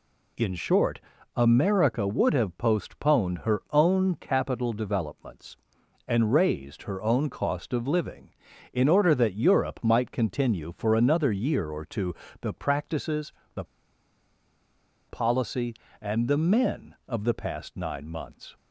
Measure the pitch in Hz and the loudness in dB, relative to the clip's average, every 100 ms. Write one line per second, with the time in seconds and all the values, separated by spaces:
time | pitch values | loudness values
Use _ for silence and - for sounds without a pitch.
0 | _ _ _ - 107 90 - 185 101 78 | _ _ _ -4 -2 -2 0 2 2 -2
1 | - _ - - 120 120 175 202 147 - | -18 _ -10 0 4 4 4 2 2 0
2 | 101 113 247 147 101 - 117 107 - - | -2 2 2 2 -2 0 0 0 -2 -4
3 | 147 143 90 87 117 107 _ 147 170 190 | 2 2 2 -2 0 -2 _ 2 4 2
4 | 190 170 - 131 131 120 123 107 104 98 | 0 -2 -2 -2 -2 -2 -2 -4 -2 -2
5 | 76 - - - - - _ _ _ _ | -2 -10 -18 -18 -20 -20 _ _ _ _
6 | - 117 110 139 185 85 69 - - 95 | -2 0 4 2 2 0 -6 -12 -8 -4
7 | 110 123 147 - 98 87 - 123 120 175 | 0 0 -2 -2 -2 -2 -4 -4 0 -2
8 | 110 - - _ - - - 123 135 190 | -2 -10 -20 _ -20 -20 -8 0 4 4
9 | 180 127 113 95 147 180 76 - 113 117 | 4 4 2 2 2 2 0 -2 2 2
10 | 127 - 110 - 135 92 78 - 113 110 | 2 -2 -2 0 0 0 -4 -4 0 2
11 | 120 165 143 98 123 135 78 76 87 - | 4 2 0 0 0 -2 -2 -6 -6 -4
12 | 90 - - - 113 - - 143 - 151 | -4 -6 -14 -8 -6 -4 -2 -2 -2 -6
13 | - 151 151 _ _ - 90 _ _ _ | -2 -6 -6 _ _ -12 -12 _ _ _
14 | _ _ _ _ _ _ _ _ _ _ | _ _ _ _ _ _ _ _ _ _
15 | _ - 120 123 120 127 120 117 _ - | _ -2 0 0 -2 -4 -4 -8 _ -12
16 | 104 110 120 143 160 220 226 95 113 - | -4 -2 0 0 2 2 0 -4 -12 -20
17 | - 117 110 113 92 78 - - 85 71 | -8 -2 -2 -2 -4 -6 -10 -8 -6 -6
18 | 78 80 64 - - - _ | -8 -8 -10 -14 -20 -20 _